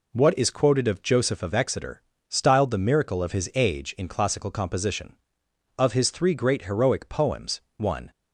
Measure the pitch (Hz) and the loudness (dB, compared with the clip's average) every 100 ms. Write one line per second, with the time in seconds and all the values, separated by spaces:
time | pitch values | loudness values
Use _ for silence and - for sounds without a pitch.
0 | _ 117 147 180 120 - 147 139 120 95 | _ 4 4 4 -2 2 2 4 0 -2
1 | - 123 120 104 87 104 135 - 65 - | 2 2 2 -4 -2 -2 -2 -6 -8 -14
2 | _ _ _ - 143 131 139 104 98 151 | _ _ _ 0 4 4 4 0 2 2
3 | - 92 87 98 85 131 117 71 71 - | 0 -2 -2 -2 -2 0 0 0 -8 -10
4 | 90 - 101 - 104 - 90 95 101 - | -8 -2 -2 -2 -6 -6 -4 -2 -4 -4
5 | - _ _ _ _ _ _ - 127 123 | -12 _ _ _ _ _ _ 0 0 2
6 | 123 - 180 147 120 139 - 101 131 101 | -2 0 0 2 0 0 -2 0 2 2
7 | - - 147 62 - - _ - 101 67 | -4 -2 -2 -2 -8 -10 _ -4 -4 -4
8 | 64 _ _ | -10 _ _